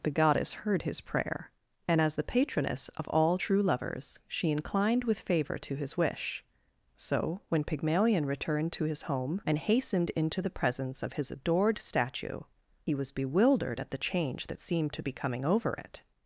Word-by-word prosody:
The 155 - +1
goddess 155 0 +4
heard 205 -5 0
his - - -2
prayer, - - -3 0.4
and 165 -2 +5
as 155 -1 +2
the 150 - -1
patroness 255 - 0
of - - -8
all 160 +3 +4
true 195 +2 +2
lovers, 140 -5 -1
she 165 - 0
inclined 205 +11 +1
with 220 -3 +1
favor 165 -6 0
to 140 - -4
his 140 +2 -3
wish; 170 -3 -1 0.5
so 175 +5 0
when 155 -3 +1
Pygmalion 160 +3 +2
returned 150 +4 -1
to 155 - -1
his 155 -1 -2
home 145 +6 -2
and 155 -1 +3
hastened 205 -2 +2
into 160 +3 -1
the 195 - -3
presence 130 +1 -2
of - - -5
his 145 -3 -2
adored 185 +10 +2
statue, 125 +1 -1 0.4
he - - -1
was 140 -2 0
bewildered 135 - +3
at - - -9
the 135 - -4
change 155 -1 -2
that - - -8
seemed 160 -5 0
to - - -6
be 135 - -4
coming 130 0 -3
over 215 +7 +3
it. - - -10
160 Hz, 180 wpm, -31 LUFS, 140-190 Hz, 0.5 s, and